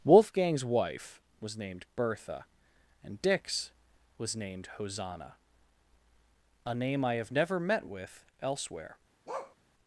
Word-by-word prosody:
(Wolfgang's 180 - +9
wife 120 -1 0 0.2
was 110 0 -7
named 95 -4 -9
Bertha, 115 -3 -3 0.6
and 100 +1 -13
Dick's 190 -2 +2 0.5
was 115 -1 -2
named 95 -4 -8
Hosanna, 100 -4 -7 1.3
a 120 - -2
name 130 +3 0
I 120 -1 +2
have 115 +1 -4
never 160 +8 +2
met 210 +6 +1
with 95 -1 -12 0.2
elsewhere.) 135 +1 -5
120 Hz, 110 wpm, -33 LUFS, 100-145 Hz, 1.3 s, Wolfgang's